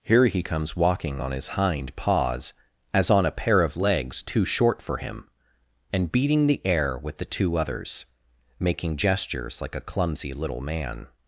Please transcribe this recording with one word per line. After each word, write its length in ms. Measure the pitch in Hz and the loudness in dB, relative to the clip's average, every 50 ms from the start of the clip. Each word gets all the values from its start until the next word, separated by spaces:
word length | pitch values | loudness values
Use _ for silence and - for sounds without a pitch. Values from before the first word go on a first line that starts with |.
| _ | _
Here 220 | - 110 123 127 | 6 6 6 6
he 160 | 107 90 90 | 4 2 0
comes 340 | 82 - 85 78 78 76 - | -2 0 -2 -2 -2 -4 0
walking 460 | 87 85 90 90 - - 73 69 67 | 2 2 2 2 0 -4 -6 -6 -4
on 120 | 67 67 | -4 -4
his 180 | 67 67 65 - | -2 -4 -4 -4
hind 460 | - 98 98 92 80 71 67 65 - | -2 0 0 0 0 -2 -6 -8 -10
paws, 580 | - - 104 98 82 65 62 62 64 - - - _ _ _ _ _ _ _ - | -4 0 2 2 2 2 0 -2 -2 -4 -6 -6 _ _ _ _ _ _ _ 0
as 180 | 98 92 - | 0 4 4
on 140 | 107 98 92 | 4 4 4
a 80 | 78 - | 2 -2
pair 280 | - - 117 107 95 | -2 0 2 4 4
of 160 | 85 78 - | 4 2 0
legs 460 | 85 95 104 95 78 127 127 - - - | 0 0 2 2 0 -2 -4 -6 -6 -6
too 220 | - - 113 95 | -2 0 0 0
short 360 | - - - 120 117 - - | 2 2 2 2 2 2 -2
for 160 | - - 69 | -6 -6 -6
him, 300 | - - 55 53 55 - _ _ _ _ _ _ _ _ _ _ _ _ _ | -6 -6 -10 -10 -12 -16 _ _ _ _ _ _ _ _ _ _ _ _ _
and 200 | - 95 92 82 | 0 0 0 2
beating 360 | - 123 135 143 151 151 147 | 2 0 2 4 4 4 4
the 140 | 143 143 - - | 4 2 2 2
air 340 | 98 87 78 73 67 64 | 0 2 2 2 0 -2
with 200 | 60 71 76 - | -4 -6 -8 -6
the 80 | - 90 | -6 -6
two 320 | - - - 101 85 82 | -4 0 0 2 2 2
others, 480 | 82 78 69 60 50 92 - - - - _ _ _ _ _ _ _ _ _ _ _ | 0 0 -2 -4 -4 -2 -2 -2 -2 -4 _ _ _ _ _ _ _ _ _ _ _
making 380 | 92 90 82 - - 82 78 | 0 0 0 0 -2 -4 -2
gestures 640 | 73 - 98 95 95 - - - 65 58 60 - - | 0 2 2 2 0 0 -2 -4 -6 -6 -8 -8 -8
like 140 | 69 - - | -8 -6 -8
a 60 | 71 | -8
clumsy 520 | - - - 101 90 85 78 - - 69 65 | -10 -4 -2 -2 0 0 -2 -2 -4 -4 -4
little 280 | 71 78 71 62 62 | -4 -4 -4 -4 -6
man. 480 | 65 73 80 82 73 62 57 57 57 - _ _ _ | -4 -4 -4 -4 -4 -6 -8 -10 -12 -16 _ _ _